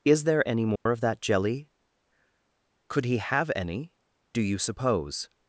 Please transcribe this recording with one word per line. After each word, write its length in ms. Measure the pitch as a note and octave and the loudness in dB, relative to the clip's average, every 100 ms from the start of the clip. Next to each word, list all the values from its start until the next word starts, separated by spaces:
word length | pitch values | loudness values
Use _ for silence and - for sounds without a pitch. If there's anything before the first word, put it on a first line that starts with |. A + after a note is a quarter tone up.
"Is 200 | D3 D3+ | 6 4
there 240 | D3+ D#3 - | 4 2 2
any 160 | A#2 | 0
more 280 | A2 G#2 A2+ | 0 0 0
of 100 | A#2+ | 0
that 180 | A#2 A2 | 0 0
jelly?" 500 | - G2+ G2+ C3 D3+ _ _ _ _ _ _ _ _ _ _ _ _ | 0 2 2 -4 -10 _ _ _ _ _ _ _ _ _ _ _ _
"Could 160 | D3 | -4
he 140 | B2 A#2+ | 0 -2
have 340 | - C#3 D#3+ | 0 -2 -2
any, 420 | - F2 F#2 D#3+ _ _ _ _ | -4 -4 -6 -10 _ _ _ _
do 80 | A#2+ | -4
you 180 | G2+ G2 | -2 -2
suppose?" 720 | - G#2 C3 G2 D2 - - _ | -4 -2 0 0 -2 -10 -12 _